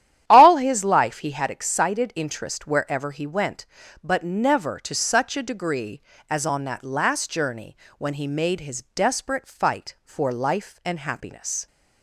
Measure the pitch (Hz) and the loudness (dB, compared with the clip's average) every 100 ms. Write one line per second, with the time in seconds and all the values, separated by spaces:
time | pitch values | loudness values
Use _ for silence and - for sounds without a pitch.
0 | _ _ _ 226 320 320 262 240 196 170 | _ _ _ 12 12 10 0 0 2 4
1 | 120 - 151 139 135 - - - 175 208 | 2 -2 -8 -4 -6 -4 -6 0 0 0
2 | 240 - 156 - - - - 147 - 139 | -4 -4 -8 -8 -10 -10 -2 -2 0 -4
3 | 143 139 147 180 175 - - - - - | -6 -10 -6 -4 -4 -6 -20 -20 -20 -18
4 | 160 180 170 190 254 285 147 95 - 147 | -2 -2 -2 0 2 2 -2 -8 -8 -6
5 | - 233 254 285 247 214 170 135 107 104 | 0 0 0 -8 -8 -6 -4 -4 -6 -12
6 | _ - _ 156 147 139 139 120 135 135 | _ -20 _ -4 -2 -4 -4 -8 -6 -2
7 | 202 294 - 170 139 113 104 _ - _ | -2 -2 -6 -4 -4 -6 -16 _ -20 _
8 | 143 143 143 147 170 180 147 127 _ - | -6 -4 -6 -2 -2 -4 -8 -12 _ -2
9 | 214 262 - 269 - - 170 101 - - | 0 0 -6 -8 -8 -2 -2 -2 -12 -20
10 | _ - 139 120 135 185 - _ 180 175 | _ -4 -4 -2 -2 -2 -6 _ -8 -8
11 | 143 117 95 - - - - _ _ _ | -8 -10 -12 -14 -10 -10 -10 _ _ _